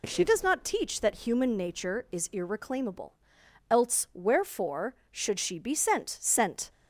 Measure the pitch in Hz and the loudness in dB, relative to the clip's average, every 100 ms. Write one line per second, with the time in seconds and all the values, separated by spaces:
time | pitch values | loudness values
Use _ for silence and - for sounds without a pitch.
0 | - - 349 440 381 370 - 440 381 - | -4 2 4 4 4 2 0 -2 -2 0
1 | 214 - 233 240 254 214 175 - 185 208 | -2 0 0 2 2 0 -2 -4 -4 -4
2 | - 175 - 202 175 208 - 262 247 175 | -6 -6 -4 -4 -4 -6 -4 -4 -4 -6
3 | - _ _ _ _ - _ 233 240 - | -14 _ _ _ _ -20 _ 4 4 0
4 | - - 185 294 392 - 175 143 214 - | -4 -4 2 2 2 -4 -4 -2 -6 -8
5 | _ - - 196 - 175 233 311 - 392 | _ -6 -2 -2 -2 -4 -4 0 2 0
6 | - - - - 202 - - _ | -2 -6 0 2 2 -2 -12 _